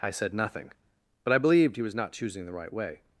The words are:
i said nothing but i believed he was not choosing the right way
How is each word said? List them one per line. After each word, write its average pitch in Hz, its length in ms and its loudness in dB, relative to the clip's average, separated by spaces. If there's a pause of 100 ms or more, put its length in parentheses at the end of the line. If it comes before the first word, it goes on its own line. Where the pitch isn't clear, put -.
i 101 100 -4
said 95 220 -4
nothing 104 380 -6 (520)
but 123 100 2
i 131 40 6
believed 156 380 6
he 120 60 -6
was 107 140 -4
not 110 160 -4
choosing 95 340 -6
the 87 60 -10
right 87 220 -8
way 98 280 -6 (200)